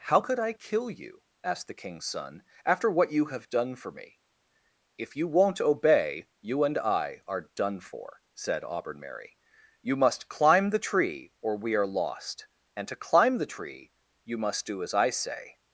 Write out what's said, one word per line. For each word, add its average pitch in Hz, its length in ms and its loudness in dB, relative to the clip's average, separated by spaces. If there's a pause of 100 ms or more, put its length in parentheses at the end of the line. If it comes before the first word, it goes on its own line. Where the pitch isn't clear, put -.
"How 160 140 6
could 240 220 2
I 226 140 -2
kill 226 400 -4
you," - 320 -14 (200)
asked 180 240 -6
the - 140 -14
king's 85 240 -10
son, 73 380 -8 (240)
"after 185 240 2
what 160 200 4
you 151 140 2
have 135 240 -8
done 123 260 0
for 98 160 -10
me?" - 300 -18 (760)
"If 113 180 -10
you 160 100 -2
won't 180 320 4
obey, 113 720 2 (140)
you 135 220 0
and 147 120 0
I 80 500 0
are 92 280 -6
done 101 240 -2
for," - 420 -14 (120)
said 80 320 -4
Auburn 80 340 -8
Mary. 65 380 -14 (440)
"You 131 140 0
must 135 320 4
climb 185 440 6
the 208 120 0
tree, 90 580 -2
or 107 140 0
we 107 220 -2
are 101 100 2
lost; 90 600 -4 (260)
and 101 140 -8
to - 80 -8
climb 233 400 4
the 165 100 -2
tree 69 460 -12 (320)
you 117 120 -6
must 107 300 -2
do 95 160 -4
as 85 100 -6
I 110 180 2
say." - 480 -8 (140)